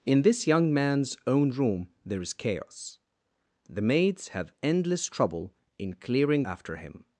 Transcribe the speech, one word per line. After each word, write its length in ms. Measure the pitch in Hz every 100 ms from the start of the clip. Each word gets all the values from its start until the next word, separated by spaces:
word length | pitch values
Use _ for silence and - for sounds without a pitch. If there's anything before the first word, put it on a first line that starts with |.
In 200 | - 139
this 240 | 151 240 -
young 260 | 160 165
man's 420 | 143 143 139 131 - -
own 240 | 139 143
room 380 | 127 127 92 90 _
there 200 | 98 98
is 100 | 87
chaos. 640 | - 117 87 - - - - _ _ _ _ _ _ -
The 140 | 95
maids 480 | 107 147 190 190 -
have 240 | 95 80 _
endless 420 | 143 175 170 175 -
trouble 440 | - 101 85 82 _ _ -
in 160 | 98
clearing 540 | 90 - 127 143 147 117
after 320 | 87 - 82
him. 280 | 78 69 _